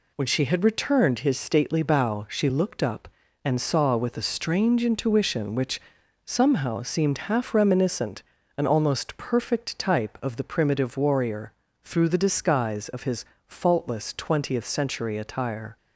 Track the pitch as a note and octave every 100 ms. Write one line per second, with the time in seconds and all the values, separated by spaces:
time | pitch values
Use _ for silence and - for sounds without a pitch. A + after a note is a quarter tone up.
0 | _ - C3 - C3 F3 A3 A3 - C#4
1 | E3 A#2+ C#3+ C3 - D#3 - D#3+ D3+ D3
2 | A#2+ G#2 G#2 - C#3+ C3+ G3 - C3+ G#2+
3 | - _ _ _ C#3 B2 - E3 C#3+ A#2
4 | A#2+ - - - - F3 A3+ A#3+ A#3+ A3
5 | A3+ G#3+ G3+ - G#2 A2+ C3 - - _
6 | _ _ - - C4+ A3 C3+ A2 B2 -
7 | D3+ C#3 - A3+ - A3 G#3 F#3 F#3 -
8 | A2 G#2+ _ _ _ - C#3+ D#3 D3+ C3
9 | - - - A#3+ - A#3 - - - D#3
10 | A2 - C3+ A2+ - - D3 C#3 B2+ -
11 | D3 C3+ A#2+ G#2+ A2 _ _ _ - E3+
12 | E3 E3+ G3 - - C#3 A#2 G#2 - -
13 | - A#2+ - _ _ - F3+ F3 - A2+
14 | - - - D3+ C#3 B2+ - - C#3 -
15 | A#2 G#2+ G#2+ - B2 A2 A2 - _